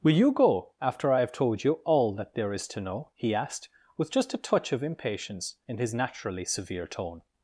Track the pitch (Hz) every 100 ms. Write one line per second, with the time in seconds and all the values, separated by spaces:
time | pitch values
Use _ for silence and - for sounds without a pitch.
0 | 156 156 269 277 240 95 - _ 131 -
1 | 143 131 120 - 131 107 135 - - 151
2 | 117 101 101 - 101 101 - 110 95 101
3 | 160 _ 117 107 - - - _ _ -
4 | 156 269 254 247 - - - 127 147 165
5 | 117 104 - 95 - - - 117 120 117
6 | 123 - 107 92 90 - 92 92 85 -
7 | 90 85 _ _